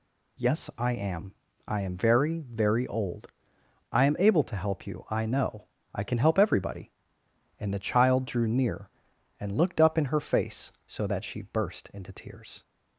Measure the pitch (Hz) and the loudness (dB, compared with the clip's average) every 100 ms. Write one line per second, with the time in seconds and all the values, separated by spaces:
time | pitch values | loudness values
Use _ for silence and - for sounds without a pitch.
0 | _ _ _ - 120 160 - - 123 120 | _ _ _ -2 0 0 -4 -2 -2 -2
1 | 101 87 98 _ _ _ - 107 95 90 | -4 -4 -8 _ _ _ -4 -2 -2 0
2 | 113 120 151 165 131 113 107 113 127 113 | 4 4 2 -4 -8 0 2 2 0 -2
3 | 98 104 - _ _ _ _ _ _ 120 | -4 -6 -14 _ _ _ _ _ _ 2
4 | 139 147 202 190 - 98 101 98 - 90 | 2 4 4 4 0 -2 -2 -4 -6 -10
5 | - 110 110 131 123 107 _ _ _ - | -4 -2 0 0 -2 -4 _ _ _ -6
6 | 110 120 151 160 214 113 - - - _ | -2 4 4 4 4 2 0 -8 -12 _
7 | _ _ _ _ _ _ 104 98 - 123 | _ _ _ _ _ _ -4 -4 0 2
8 | 127 131 127 120 113 120 123 87 101 _ | 4 2 0 0 0 2 0 -2 -10 _
9 | _ _ _ _ 101 104 180 - 160 160 | _ _ _ _ -4 0 0 4 4 4
10 | 139 151 - 120 104 - - _ _ - | 0 -2 0 0 0 -6 -8 _ _ -6
11 | 101 98 - 104 101 110 95 - - 101 | -2 -2 -4 -10 -4 -4 -4 -6 -14 -12
12 | 92 - 104 - 110 - _ _ _ | -12 -12 -14 -14 -14 -16 _ _ _